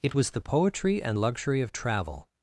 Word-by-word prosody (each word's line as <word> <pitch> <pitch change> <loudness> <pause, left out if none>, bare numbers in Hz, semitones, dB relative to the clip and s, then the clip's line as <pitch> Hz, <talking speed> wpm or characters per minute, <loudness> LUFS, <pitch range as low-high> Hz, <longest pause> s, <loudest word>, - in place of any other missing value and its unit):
It 140 0 0
was 135 -2 +3
the - - -4
poetry 190 +6 +1
and 110 -2 -2
luxury 120 +5 0
of 115 -5 -4
travel. 85 - -3
125 Hz, 200 wpm, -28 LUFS, 105-140 Hz, -, was